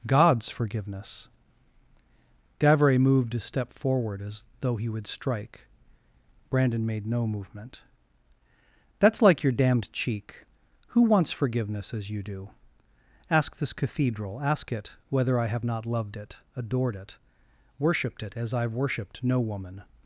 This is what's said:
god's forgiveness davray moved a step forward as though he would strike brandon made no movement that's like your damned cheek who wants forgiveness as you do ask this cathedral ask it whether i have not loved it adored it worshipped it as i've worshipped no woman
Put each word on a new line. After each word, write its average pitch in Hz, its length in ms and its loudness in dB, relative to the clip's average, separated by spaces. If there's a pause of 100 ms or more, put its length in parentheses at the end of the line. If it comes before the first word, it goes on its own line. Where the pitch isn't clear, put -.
god's 135 420 4
forgiveness 101 760 -8 (1300)
davray 147 400 6
moved 131 360 4
a 117 40 -2
step - 380 -6
forward 120 420 -2
as 104 260 -10 (160)
though 123 140 0
he 113 140 -4
would 110 160 -6
strike - 640 -6 (840)
brandon 117 380 2
made 110 180 -4
no 117 220 0
movement 107 540 -8 (1160)
that's 214 240 4
like 196 220 6
your 139 80 4
damned 123 420 0
cheek - 520 -6 (440)
who 240 140 4
wants 208 280 4
forgiveness 110 600 -2
as 104 160 -6
you 104 140 -6
do 98 260 -10 (800)
ask 156 280 2
this - 160 -4
cathedral 113 680 -4
ask 147 300 -2
it 110 220 -8 (160)
whether 127 300 2
i 117 60 0
have 113 180 -2
not 117 220 -4
loved 110 320 -4
it 104 200 -14 (180)
adored 123 400 -2
it 98 220 -16 (600)
worshipped 143 460 -2
it 101 120 -10
as 117 200 -4
i've 117 180 -2
worshipped 127 500 -6
no 127 160 2
woman 98 440 -6 (220)